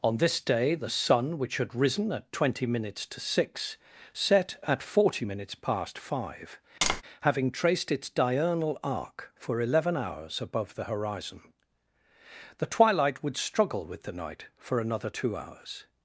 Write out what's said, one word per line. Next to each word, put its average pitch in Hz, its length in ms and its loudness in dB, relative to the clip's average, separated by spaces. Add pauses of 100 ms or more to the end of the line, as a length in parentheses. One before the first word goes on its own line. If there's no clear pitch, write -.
On 113 140 4
this 156 240 2
day, 127 320 2
the 143 160 -4
sun 135 480 2
which 131 200 -4
had 113 180 -2
risen 139 360 2
at 117 200 -6
twenty 135 340 0
minutes 117 400 -2
to - 140 -14
six, - 580 -2 (360)
set - 500 2
at 135 180 2
forty - 440 2
minutes 101 340 -6
past 98 420 -2
five, 95 640 -6 (600)
having 131 300 4
traced 170 400 0
its 143 180 -2
diurnal 156 720 2
arc - 540 -6
for 120 240 -4
eleven 151 380 2
hours 82 420 -6
above 107 360 -4
the 107 100 -4
horizon. 104 640 -6 (1080)
The - 60 0
twilight 165 560 4
would 143 140 -4
struggle 123 500 -2
with 85 180 -10
the 98 100 -8
night 80 320 -10 (100)
for - 240 -2
another 113 300 -2
two 107 280 -4
hours. - 500 -14 (200)